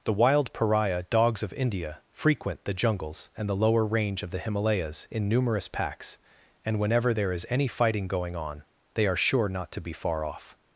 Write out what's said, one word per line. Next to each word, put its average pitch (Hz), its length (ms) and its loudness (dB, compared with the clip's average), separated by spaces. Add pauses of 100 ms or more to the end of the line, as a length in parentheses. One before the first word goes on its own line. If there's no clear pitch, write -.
The 113 100 0
wild 131 380 4
pariah 107 580 2
dogs 113 340 2
of 95 100 -6
India 95 480 -4 (100)
frequent - 540 -2
the 101 80 -2
jungles 90 640 -2
and 107 100 -4
the 101 80 0
lower 110 300 4
range 104 380 -2
of 90 80 -6
the 92 80 -4
Himalayas 101 720 -2
in 104 180 0
numerous 117 380 2
packs, - 500 -4 (480)
and 107 140 0
whenever 117 340 2
there 101 220 0
is 87 160 -4
any 131 180 0
fighting 110 400 0
going 90 280 -2
on 76 280 -6 (320)
they 110 120 2
are 92 100 2
sure 110 320 2
not 92 220 -6
to - 100 -8
be 82 120 -8
far 80 320 -2
off. - 320 -10 (180)